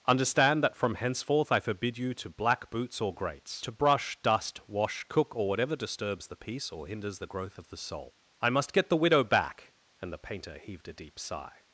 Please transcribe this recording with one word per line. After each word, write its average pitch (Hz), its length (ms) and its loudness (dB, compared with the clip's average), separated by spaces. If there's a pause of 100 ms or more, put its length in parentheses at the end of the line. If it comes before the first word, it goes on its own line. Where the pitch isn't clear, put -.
Understand 135 560 4
that 139 120 2
from 117 200 0
henceforth 139 560 0
I 117 80 4
forbid 113 380 -2
you 127 180 -4
to - 140 -12
black 113 420 0
boots 117 280 -4
or 101 140 -2
grates, 82 480 -8
to - 100 -8
brush, 143 520 2
dust, - 440 2
wash, 104 400 -2
cook, - 280 0
or 107 120 0
whatever 120 280 0
disturbs 104 520 -6
the - 100 -14
peace - 340 -8
or 78 140 -10
hinders 101 320 -8
the 85 80 -8
growth 95 320 -8
of - 100 -18
the - 100 -16
soul. 69 360 -10 (260)
I 120 100 2
must 135 240 0
get 190 160 4
the 175 60 6
widow 156 280 6
back!" 98 500 0 (280)
and 87 120 -8
the - 40 -10
painter 87 400 -10
heaved 92 300 -14
a 85 60 -14
deep - 260 -16
sigh. - 540 -10